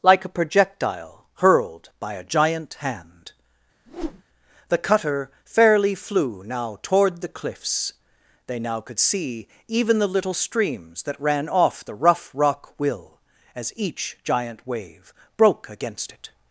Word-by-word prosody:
Like 190 0 +8
a - - -7
projectile 190 +3 0
hurled 80 - +3
by 105 0 -7
a 95 -3 -10
giant 155 - +1
hand, 90 - -9 1.3
the 170 - +2
cutter 145 -10 0
fairly 210 -3 +5
flew 130 - -2
now 120 -3 -6
toward 190 -2 +3
the 175 - -6
cliffs. - - -3 0.5
They 125 -2 -6
now 115 -1 -4
could 115 0 -5
see 120 - +2 0.2
even 230 0 +2
the 205 -1 +2
little 190 -1 -1
streams 95 - -1
that 145 0 -7
ran 150 +1 0
off 180 0 +2
the - - -11
rough 170 +9 +3
rock 145 0 0
will 135 -11 -4 0.3
as - - -5
each - - -5
giant 120 -2 -3
wave 110 -10 -9 0.2
broke - - +4
against - - -7
it. - - -16
145 Hz, 140 wpm, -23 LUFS, 115-190 Hz, 1.3 s, Like